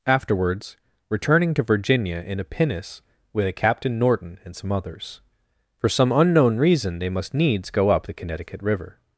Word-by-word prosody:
Afterwards, 100 -8 0 0.3
returning 155 +10 +3
to 150 - 0
Virginia 105 -5 +1
in 100 0 -6
a - - -4
pinnace 160 - -4 0.3
with 105 -2 0
a 95 - -2
Captain 115 +4 0
Norton 100 -8 0
and 90 -1 -15
some 95 - -8
others, 100 -2 -7 0.6
for - - +1
some 130 -2 +3
unknown 150 -5 +5
reason 140 - +2
they 90 +1 -4
must 95 +5 -6
needs 135 - +1
go 100 -1 +2
up 100 - +2
the - - -10
Connecticut 90 +3 -10
River. 105 -5 -4
105 Hz, 170 wpm, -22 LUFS, 95-130 Hz, 0.6 s, unknown